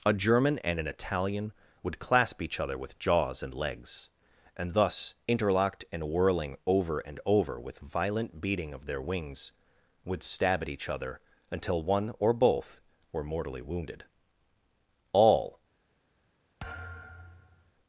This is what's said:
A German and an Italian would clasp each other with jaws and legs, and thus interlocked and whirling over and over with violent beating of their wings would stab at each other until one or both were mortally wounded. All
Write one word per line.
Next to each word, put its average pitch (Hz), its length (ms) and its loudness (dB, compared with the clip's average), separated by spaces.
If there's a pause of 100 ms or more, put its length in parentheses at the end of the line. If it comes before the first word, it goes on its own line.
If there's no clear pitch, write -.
A 104 100 4
German 120 460 4
and 85 200 -2
an 78 80 -4
Italian 101 640 -4 (300)
would 90 160 -4
clasp - 420 2
each 82 200 -6
other 67 160 -4
with 67 220 -12
jaws 76 440 2
and 67 100 -8
legs, 64 560 -8 (460)
and 90 180 -6
thus - 420 2 (120)
interlocked 98 640 2
and 80 180 -4
whirling 82 460 2 (100)
over 87 360 2
and 73 240 -12
over 85 340 4
with 62 220 -12
violent 90 600 -4
beating 87 320 -2
of 69 140 -12
their 71 140 -4
wings 76 500 -6 (540)
would 90 180 -4
stab 92 400 2
at 76 60 -6
each 69 200 -8
other 65 300 -6 (320)
until 87 320 0
one 101 380 0
or 110 120 4
both 117 460 2 (320)
were 76 140 -4
mortally 73 360 -6
wounded. 78 440 -8 (1040)
All 92 480 6 (2250)